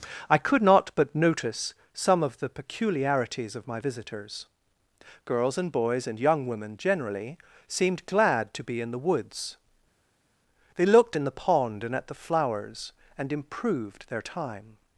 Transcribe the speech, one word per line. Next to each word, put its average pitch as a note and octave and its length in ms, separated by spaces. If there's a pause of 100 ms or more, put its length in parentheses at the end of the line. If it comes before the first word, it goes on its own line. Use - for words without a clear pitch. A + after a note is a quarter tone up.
(280)
I D#3 80
could C4+ 240
not F#3+ 340
but D3 200
notice D#3 580 (200)
some F3+ 300
of C#3 160
the C3+ 100
peculiarities C3+ 1040
of A2+ 120
my A2+ 120
visitors. A2+ 680 (800)
Girls B2+ 340
and F3+ 140
boys A#2+ 340
and A2 120
young C#3 280
women G#2+ 300
generally B2 600 (300)
seemed F#3 400
glad E3 480
to A#2 80
be A#2 180
in A#2 100
the B2 80
woods. C3 580 (1200)
They F3 100
looked A3+ 300
in D3 100
the C3+ 80
pond A#2+ 520
and A#2 100
at - 140
the C#3+ 60
flowers, A2+ 800 (260)
and C3+ 140
improved C#3+ 760
their A2+ 140
time. A2 580 (200)